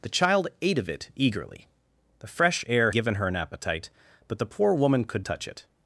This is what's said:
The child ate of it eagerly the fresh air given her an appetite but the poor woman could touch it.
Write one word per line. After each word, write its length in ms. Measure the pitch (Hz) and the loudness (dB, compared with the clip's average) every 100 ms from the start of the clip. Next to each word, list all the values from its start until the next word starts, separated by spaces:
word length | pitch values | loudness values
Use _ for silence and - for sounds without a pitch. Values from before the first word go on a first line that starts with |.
The 80 | - | -4
child 380 | - 180 196 180 _ | 2 4 4 0 _
ate 180 | 180 160 | 0 0
of 100 | 87 | -2
it 200 | 71 - | -8 -10
eagerly 520 | - 135 101 50 - _ _ _ _ _ _ | 0 0 0 -8 -16 _ _ _ _ _ _
the 80 | - | -16
fresh 380 | - 175 - - | 2 2 2 0
air 240 | 120 113 | 2 4
given 240 | 113 113 | 2 0
her 120 | 101 95 | 0 -2
an 80 | |
appetite 540 | 92 80 - 95 82 - _ _ _ _ | -2 -4 -6 -4 -4 -8 _ _ _ _
but 120 | 110 | -6
the 60 | |
poor 280 | 110 - 208 | -6 0 2
woman 320 | 170 139 131 | 4 4 2
could 200 | 110 107 | 0 -4
touch 220 | - 76 - | -6 -8 -8
it. 200 | - _ _ | -14 _ _